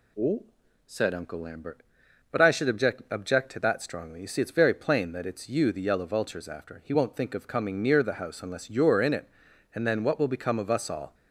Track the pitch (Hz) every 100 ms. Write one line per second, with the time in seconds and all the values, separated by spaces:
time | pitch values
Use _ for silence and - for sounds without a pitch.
0 | _ 104 127 214 - _ _ _ _ -
1 | 107 87 82 85 82 80 80 - _ _
2 | _ _ _ - 165 151 139 107 127 -
3 | - 107 101 131 131 113 113 - - 87
4 | 82 82 95 - 120 - 151 - - 139
5 | 87 87 92 - - 139 135 92 95 95
6 | 87 107 107 87 82 76 - - - 147
7 | 123 - 123 101 - 120 104 95 117 151
8 | 110 85 87 - 92 87 - 107 160 104
9 | 131 123 - _ - _ _ 110 113 110
10 | 113 156 143 127 127 113 101 113 - 80
11 | 71 _ _